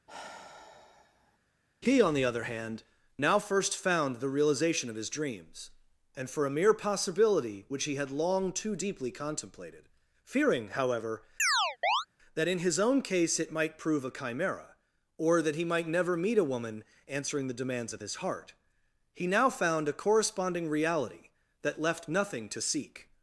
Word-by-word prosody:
He, 245 +1 +7
on 165 - +4
the 135 -2 +2
other 120 -2 0
hand, 115 -2 -7 0.3
now 155 +9 +5
first 195 -1 +1
found 170 - 0
the 140 - -1
realization 150 0 +2
of 110 - -9
his 110 -1 -5
dreams, 110 - -7 0.5
and 130 0 -8
for 150 -2 -1
a 140 +2 -3
mere 215 +6 +7
possibility 200 - +1
which 140 0 -3
he 145 -2 -2
had 140 -1 -3
long 180 +5 0
too 215 -1 -3
deeply 180 -11 -4
contemplated, 145 -9 -9 0.3
fearing, 245 - +1
however, 115 -3 -2 1.1
that 160 +1 +1
in 180 0 +1
his 180 0 +2
own 255 +6 +4
case 175 -5 +2
it 160 -1 -4
might 160 0 -1
prove 150 -4 -1
a 130 - -6
chimera, 120 -4 -5 0.4
or 165 +1 +4
that 155 -1 -1
he 170 +1 -2
might 170 -1 0
never 180 +1 +1
meet 205 +7 0
a - - +7
woman 115 -6 -5 0.2
answering 140 -1 -3
the 125 0 -7
demands 125 -4 -4
of 110 - -12
his 105 -2 -6
heart, - - -6 0.6
he 180 +2 -5
now 225 +8 +5
found 165 - 0
a 145 - -5
corresponding 195 -6 +1
reality 155 +1 -1 0.3
that 145 +1 -2
left 165 0 -1
nothing 185 - -2
to - - -7
seek. - - -3
155 Hz, 160 wpm, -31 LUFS, 130-185 Hz, 1.1 s, He